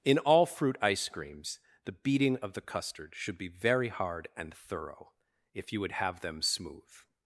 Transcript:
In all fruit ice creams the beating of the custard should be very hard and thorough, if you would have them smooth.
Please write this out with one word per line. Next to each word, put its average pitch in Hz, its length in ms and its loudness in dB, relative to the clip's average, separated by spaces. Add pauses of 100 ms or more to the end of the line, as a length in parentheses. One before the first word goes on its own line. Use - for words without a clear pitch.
In 139 140 6
all 160 300 6
fruit 135 340 0
ice 101 280 2
creams 76 500 -10 (260)
the - 60 -4
beating 135 460 2
of 98 160 -6
the 107 80 -6
custard - 520 -8
should - 240 -8
be 92 100 -10
very 113 420 2
hard 85 460 -6
and 80 180 -10
thorough, 78 600 -10 (400)
if 95 180 -10
you 107 80 -2
would 95 120 -2
have 92 300 -2
them 78 200 -6
smooth. - 500 -6 (340)